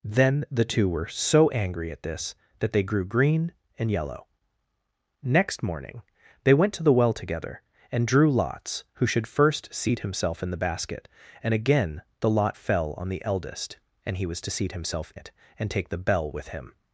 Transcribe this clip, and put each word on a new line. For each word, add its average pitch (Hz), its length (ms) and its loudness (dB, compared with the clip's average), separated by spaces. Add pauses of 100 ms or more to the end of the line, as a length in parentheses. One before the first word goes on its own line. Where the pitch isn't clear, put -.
Then 131 460 2
the 117 160 2
two 104 240 2
were 85 180 -2
so - 440 4
angry 90 400 -4
at - 120 -14
this 80 320 -8 (240)
that 110 140 -2
they 104 100 4
grew 98 220 0
green 147 460 2 (260)
and 113 140 -2
yellow. 76 360 -4 (960)
Next 143 400 0
morning 85 400 -6 (420)
they 135 120 8
went 190 200 2
to - 80 -8
the 156 100 6
well 120 200 4
together, 82 480 -6 (300)
and 120 160 0
drew 143 240 6
lots - 520 -2 (100)
who - 120 0
should 113 220 0
first - 440 0
seat - 280 -2
himself 90 420 -4
in 92 80 -4
the 87 80 -4
basket, - 500 -6 (360)
and 117 100 0
again 110 480 0 (200)
the 113 80 2
lot 107 280 2
fell 82 380 -2
on 90 160 -6
the 95 160 -6
eldest, 92 540 -6 (260)
and 95 140 -4
he 95 80 -2
was 85 160 -4
to - 80 -6
seat 95 220 -4
himself 80 420 -6
it, - 160 -16 (280)
and 107 120 -4
take - 180 -2
the 87 100 -4
bell 90 320 0
with 71 180 -8
him. - 260 -12 (200)